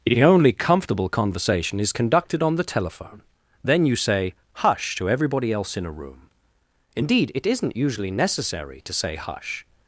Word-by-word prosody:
The 120 +3 +4
only 165 -5 +8
comfortable 140 - +1
conversation 95 -3 -1
is 105 0 +1
conducted 165 +9 +1
on 160 0 +2
the 180 - +1
telephone. - - -7 0.4
Then 165 0 +4
you 125 -5 +2
say 95 -6 0 0.2
'hush' - - 0
to 90 - -3
everybody 135 -2 0
else 100 -2 -4
in 95 - -5
a 80 - -8
room. 70 -4 -16 0.7
Indeed, 245 0 +2
it - - -4
isn't 245 - -1
usually 115 -8 -2
necessary 70 -7 -2
to - - -11
say - - -2
'hush.' - - -8
115 Hz, 165 wpm, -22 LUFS, 95-155 Hz, 0.7 s, only